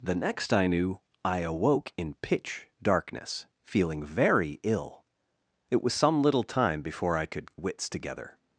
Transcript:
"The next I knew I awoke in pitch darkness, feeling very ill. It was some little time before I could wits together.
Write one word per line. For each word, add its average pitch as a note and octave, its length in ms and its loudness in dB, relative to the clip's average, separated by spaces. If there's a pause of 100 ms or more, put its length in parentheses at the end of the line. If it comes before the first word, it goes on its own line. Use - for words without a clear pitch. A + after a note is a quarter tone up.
"The F#2 120 0
next D#3+ 360 -2
I G2 140 6
knew F#2 380 0 (240)
I F#2 140 0
awoke E2+ 580 0
in D#2+ 240 -6
pitch - 480 -4 (120)
darkness, - 680 -2 (180)
feeling D#2+ 400 0
very F2+ 580 0
ill. G2+ 400 -2 (680)
It B2 140 2
was A#2+ 100 2
some D3+ 280 4
little C#3 240 4
time F2 360 2
before E2 360 -2
I D#2+ 80 -2
could - 340 -12
wits - 340 -6
together. C2 500 -10 (200)